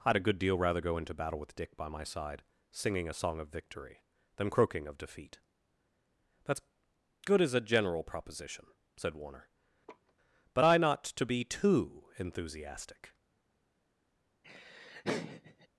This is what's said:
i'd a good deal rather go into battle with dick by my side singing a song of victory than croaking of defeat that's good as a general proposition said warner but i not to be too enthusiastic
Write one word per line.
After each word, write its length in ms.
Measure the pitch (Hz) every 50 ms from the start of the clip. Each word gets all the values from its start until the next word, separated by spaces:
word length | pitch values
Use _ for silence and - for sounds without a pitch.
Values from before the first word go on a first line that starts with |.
| -
i'd 120 | 127 110
a 120 | 101 90
good 120 | 110 101 85
deal 180 | 95 95 92
rather 240 | 87 90 87 87 87
go 160 | 82 85 82
into 160 | 82 82 - 87
battle 260 | - 80 80 80 76
with 160 | 73 - -
dick 220 | - 85 - _
by 100 | - 80
my 160 | 76 78 76 76
side 400 | - - 82 76 76 73 73 _ _ _ _ _ _ -
singing 360 | - - 120 101 92 85 80
a 40 | 76
song 240 | - - 87 80
of 140 | 80 78 76
victory 460 | - 80 - _ - 73 71 65 - - _ _ _ _ _ _ _
than 120 | - 101 104
croaking 380 | - - 113 - - 85 73
of 100 | 76 73
defeat 440 | - - - - - 78 - - - _ _ _ _ _ _ _ _ _ _ _ _ _ _ _ _ _ _ _ _ _
that's 160 | - 139 - _ _ _ _ _ _ _ _ _ _ _ _ -
good 160 | 180 202 190
as 120 | 180 139 123
a 60 | 123
general 420 | 113 104 117 113 104 92 85 80
proposition 680 | 78 - - 82 - 92 - - - - - - - - _ _ _ _ _
said 180 | - - 87 78
warner 360 | 76 73 73 67 64 - _ _ _ _ _ _ _ _ - - _ _ _ _ _ _ _ _ _ _ _ _
but 100 | 127
i 160 | 143 165 170
not 240 | 170 165 151 143 - -
to 220 | - - - 135
be 180 | 117 123 123 120
too 680 | _ - - - 202 185 131 87 73 - - - - - -
enthusiastic 960 | 95 87 - - 87 78 73 78 73 71 71 - - - - _ - - _ _ _ _ _ _ _ _ _ _ _ _ _ _ _ _ _ _ _ _ _ _ _ _ _ _ _ - - - - - - - - - - - - - - - - - - - _ - - _ - _ _